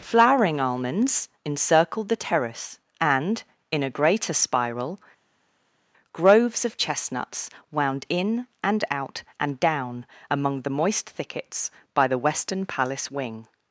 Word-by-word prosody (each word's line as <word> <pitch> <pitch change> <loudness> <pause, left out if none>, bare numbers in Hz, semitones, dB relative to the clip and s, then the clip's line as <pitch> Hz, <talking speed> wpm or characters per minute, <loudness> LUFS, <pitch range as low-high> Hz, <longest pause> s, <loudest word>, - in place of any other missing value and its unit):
Flowering 230 - +5
almonds 130 - 0 0.2
encircled 160 +7 +3
the 230 - +3
terrace, 125 - -3 0.2
and, 160 +12 +2 0.3
in 150 -3 0
a 135 - -1
greater 160 - +2
spiral, 125 +5 0 1.1
groves 220 +7 +5
of 235 - -4
chestnuts - - -3 0.2
wound 140 -3 -1
in 220 +7 -1 0.2
and 205 +2 +1
out 140 -2 -5 0.2
and 140 -3 -3
down 125 -7 -1 0.2
among 140 -1 0
the 140 - -5
moist 160 +10 0
thickets - - -6 0.2
by 140 -2 +5
the 130 -1 0
western 155 +7 -1
palace 135 -5 -3
wing. 115 -5 -7
150 Hz, 125 wpm, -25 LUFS, 135-200 Hz, 1.1 s, Flowering